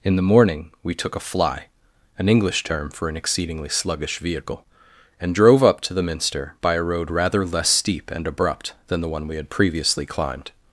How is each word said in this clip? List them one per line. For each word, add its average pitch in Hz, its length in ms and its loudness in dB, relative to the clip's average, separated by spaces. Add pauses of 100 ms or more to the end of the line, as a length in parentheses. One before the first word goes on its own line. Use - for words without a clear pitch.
In 95 120 4
the 92 80 2
morning 92 480 4 (100)
we 85 140 -4
took - 200 -8
a - 40 -6
fly 76 460 -2 (520)
(an 95 100 0
English 104 360 4
term 76 260 -6
for - 180 -6
an 78 80 -6
exceedingly 80 540 -6
sluggish 76 480 -4
vehicle), - 480 -6 (540)
and 90 160 -4
drove 120 280 8
up 104 180 4
to - 120 -8
the 92 80 0
Minster 76 580 -4
by 85 140 0
a 85 80 0
road 85 300 -4
rather 87 340 0
less 82 240 -2
steep - 420 -2
and 82 160 -8
abrupt 78 500 -4 (120)
than 87 140 -2
the 82 80 -4
one 76 180 -6
we 78 80 -8
had 78 140 -10
previously 80 560 0
climbed. 71 480 -6 (200)